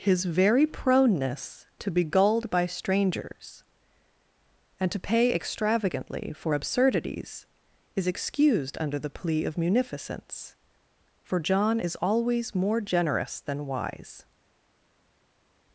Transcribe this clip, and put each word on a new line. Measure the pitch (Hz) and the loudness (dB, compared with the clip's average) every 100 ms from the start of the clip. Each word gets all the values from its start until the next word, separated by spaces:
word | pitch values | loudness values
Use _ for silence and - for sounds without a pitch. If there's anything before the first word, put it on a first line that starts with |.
His | 202 185 | 2 2
very | 180 165 190 247 | 2 2 4 4
proneness | 302 - 254 262 262 170 131 123 - - _ _ | 2 2 4 6 6 4 0 -4 -10 -18 _ _
to | - | -2
be | 170 | 0
gulled | 160 190 202 226 220 | 4 4 4 4 0
by | 180 | 0
strangers, | 175 - - 196 196 - - - - - _ _ _ _ _ _ _ _ _ _ _ _ | 0 -4 0 2 2 0 -8 -14 -18 -20 _ _ _ _ _ _ _ _ _ _ _ _
and | 185 | -2
to | 190 | -2
pay | - 226 247 | 0 2 2
extravagantly | 170 - - 214 226 196 131 - 143 - | 0 -4 -4 0 0 0 -4 -6 -6 -6
for | - 160 | -6 -2
absurdities, | 147 - - 262 208 - - - - - _ _ _ _ - | -2 -2 2 2 2 -4 -8 -10 -16 -20 _ _ _ _ -4
is | 180 | -4
excused | 180 - - 294 202 135 - | -4 -6 2 4 4 -2 -4
under | 147 143 | -4 -2
the | 147 | -6
plea | - 170 156 | -6 -2 0
of | 156 160 | 0 0
munificence | 165 214 247 147 - - - - - _ _ _ _ _ _ _ | 2 2 0 -8 -10 -12 -10 -16 -16 _ _ _ _ _ _ _
for | _ 175 | _ -2
John | 160 190 214 226 | 0 0 2 0
is | 170 - | -4 -4
always | 185 226 233 240 233 | 0 0 0 -2 -2
more | 185 190 226 | -2 0 0
generous | 208 175 165 107 - - | 0 0 2 0 -4 -8
than | - 143 | -8 -6
wise. | 143 131 - - - - - _ _ _ _ _ _ _ _ _ _ _ _ _ _ | -4 -4 -4 -8 -16 -20 -20 _ _ _ _ _ _ _ _ _ _ _ _ _ _